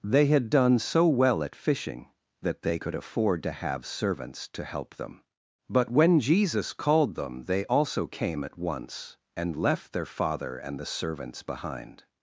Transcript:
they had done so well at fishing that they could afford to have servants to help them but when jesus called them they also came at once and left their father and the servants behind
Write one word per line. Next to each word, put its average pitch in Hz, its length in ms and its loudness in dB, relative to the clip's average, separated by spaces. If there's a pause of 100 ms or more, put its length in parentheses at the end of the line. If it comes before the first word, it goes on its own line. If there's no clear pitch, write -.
they 131 220 4
had 139 240 4
done 127 300 6
so 165 280 4
well 123 360 4
at 71 120 -6
fishing 64 540 -4 (320)
that 87 220 -4
they 85 160 0
could 85 180 -6
afford 90 480 -2
to 80 80 -2
have 71 340 -6
servants 78 640 -4
to - 140 -10
help 73 320 -8
them - 280 -12 (460)
but 120 220 2
when 156 300 6
jesus 139 520 2
called 147 440 0
them 65 280 -6
they 95 200 0
also 131 420 0
came 78 380 -4
at - 120 -10
once 80 600 -6 (180)
and 85 220 -4
left 120 360 -2
their 85 140 -4
father 73 500 -4
and 69 220 -8
the 76 80 -8
servants 69 560 -6
behind 67 600 -10 (180)